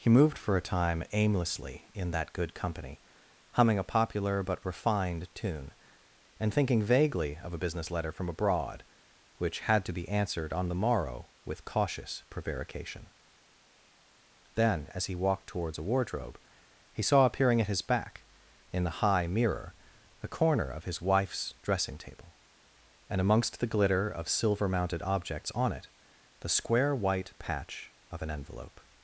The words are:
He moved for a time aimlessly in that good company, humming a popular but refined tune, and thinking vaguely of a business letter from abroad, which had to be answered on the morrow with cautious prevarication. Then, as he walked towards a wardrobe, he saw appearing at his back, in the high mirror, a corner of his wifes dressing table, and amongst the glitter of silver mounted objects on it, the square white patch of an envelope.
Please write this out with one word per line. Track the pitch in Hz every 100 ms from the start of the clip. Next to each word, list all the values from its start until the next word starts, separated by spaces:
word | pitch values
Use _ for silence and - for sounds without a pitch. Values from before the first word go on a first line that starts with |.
He | 120
moved | 120 151
for | - - 95
a |
time | - 92 87 82 -
aimlessly | 104 107 101 85 - 67 64 -
in | - 87
that | 82 80
good | - 85
company, | - 90 82 78 71 - - - - _
humming | - 117 101
a |
popular | 92 113 113 104 101 98
but | 95 90
refined | 92 - 117 104 92 85 78
tune, | - 101 78 69 - - - _ _ _ -
and | 110
thinking | 147 131 117
vaguely | 104 127 151 95 76 73
of | -
a | 87
business | 87 85 82
letter | 85 80
from | - 87
abroad, | 78 104 87 64 - - - _ _ _ -
which | 87 -
had | - 110
to | -
be | 87 87
answered | 104 101 - 80
on | 80 92
the |
morrow | 87 110 110 71 60 - _
with | - 78 -
cautious | 110 101 - - - -
prevarication. | - 82 67 - 71 76 73 - _ _ _ _ _ _ _ _ _ _ _ _ _ - -
Then, | 113 85 76
as | - -
he | 90
walked | 95 95 -
towards | 92 82 76
a |
wardrobe, | 85 127 123 73 60 - - - _ _ _
he | -
saw | 104 139 131
appearing | - 131 117
at | 107
his | 101
back, | - 123 - - - - - - -
in | 92
the | 87 -
high | 107 95 87
mirror, | 98 117 62 82 - - - - -
a | -
corner | - 165 139 67
of | 76 92
his | 82
wifes | 92 95 98 - - -
dressing | - 95 - 76
table, | - - - - _ _ - - - - -
and | 95
amongst | 95 110 - -
the | 113
glitter | 110 98 92 104
of | 87 85
silver | - 110 104 98
mounted | 92 90 85
objects | 95 95 - 76 -
on | 117 123
it, | 73 - _ - - _ _
the | -
square | - - 117 143 135
white | 95 95 95 -
patch | - 73 - - - - -
of | -
an | 80
envelope. | 76 67 57 - - - -